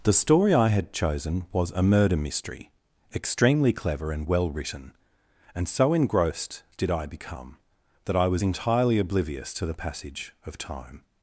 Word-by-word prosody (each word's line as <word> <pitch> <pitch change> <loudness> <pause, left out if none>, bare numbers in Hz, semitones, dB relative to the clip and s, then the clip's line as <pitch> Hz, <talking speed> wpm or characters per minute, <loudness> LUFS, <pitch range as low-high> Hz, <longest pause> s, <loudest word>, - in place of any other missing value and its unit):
The 105 - +4
story 160 - +6
I 115 -10 +5
had 100 -5 -1
chosen 80 +5 -3
was 90 -2 -1
a 90 0 -2
murder 100 -2 +5
mystery, 75 -3 -6 0.4
extremely 135 +1 +3
clever 75 -6 -5
and 75 -1 -6
well 90 0 +1
written, 70 -2 -9 0.6
and 90 0 -4
so 130 +4 +3
engrossed 120 - 0
did - - -2
I - - -2
become 65 +2 -14 0.5
that 100 - -2
I 90 0 +3
was 90 +1 -1
entirely 115 +4 +1
oblivious 85 -8 -3
to - - -4
the 80 - -7
passage - - -9
of - - -12
time. 65 +1 -12
90 Hz, 160 wpm, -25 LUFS, 75-110 Hz, 0.6 s, story